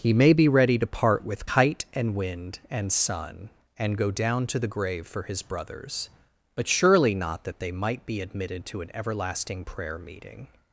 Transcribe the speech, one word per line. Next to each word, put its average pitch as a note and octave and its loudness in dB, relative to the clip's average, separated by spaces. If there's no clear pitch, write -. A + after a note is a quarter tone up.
He A#2 4
may C3+ 8
be D#3 6
ready B2+ 6
to A#2 0
part - 2
with G#2 -8
kite - 2
and A#2 -2
wind F#2 -6
and G#2 -4
sun, F2+ -2
and G#2 -2
go G2+ 0
down A#2 0
to C3 -4
the A2+ -2
grave F#2 -4
for G2 -8
his G2 -6
brothers - -10
but A#2+ -2
surely F3 6
not E2 -4
that - -10
they F2+ -6
might G#2+ -4
be G#2+ -6
admitted F#2 -8
to G2+ -10
an E2 -10
everlasting G2 -6
prayer E2 -8
meeting! F#2 -16